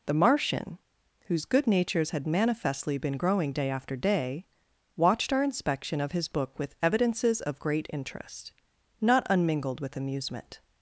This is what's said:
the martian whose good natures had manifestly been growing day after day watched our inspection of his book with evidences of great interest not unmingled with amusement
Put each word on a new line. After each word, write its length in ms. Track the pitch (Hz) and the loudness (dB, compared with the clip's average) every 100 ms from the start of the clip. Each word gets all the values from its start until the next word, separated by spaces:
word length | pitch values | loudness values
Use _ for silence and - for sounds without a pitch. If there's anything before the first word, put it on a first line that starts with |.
the 80 | - | 0
martian 640 | 151 190 285 - 131 - 170 _ _ _ _ | 4 4 4 2 -4 -6 -12 _ _ _ _
whose 200 | - 170 | -2 -2
good 240 | - 262 254 | 2 2 4
natures 420 | 190 175 175 156 | 2 2 0 -2
had 160 | 156 151 | -2 0
manifestly 720 | 170 226 226 135 139 - 139 | 0 0 0 -2 -2 -4 -2
been 200 | 143 139 | -2 0
growing 340 | 175 202 147 | 0 2 0
day 180 | 139 135 | -2 -2
after 260 | 135 - 131 | -4 -6 -2
day 500 | 190 196 127 143 - _ _ _ _ - | 0 0 0 -6 -10 _ _ _ _ 2
watched 360 | 170 220 - | 2 2 0
our 120 | 262 | 0
inspection 560 | 277 - - 139 - 147 | 0 -2 -4 -4 -4 -2
of 120 | 143 | -2
his 160 | 175 160 | -2 -2
book 300 | 156 131 - | -2 -4 -4
with 180 | 143 _ | -8 _
evidences 580 | 165 214 240 226 233 226 | 0 2 2 2 0 0
of 200 | - 135 | -4 -4
great 280 | 156 156 - | -2 -2 -2
interest 640 | 147 131 - - - - _ _ _ _ _ | -6 -8 -10 -14 -16 -18 _ _ _ _ _
not 240 | 220 254 - | 4 4 4
unmingled 500 | 190 170 151 135 123 | 2 4 0 -2 -4
with 180 | 135 - | -6 -4
amusement 600 | 135 139 - 123 - - _ _ | -4 -4 -6 -10 -12 -20 _ _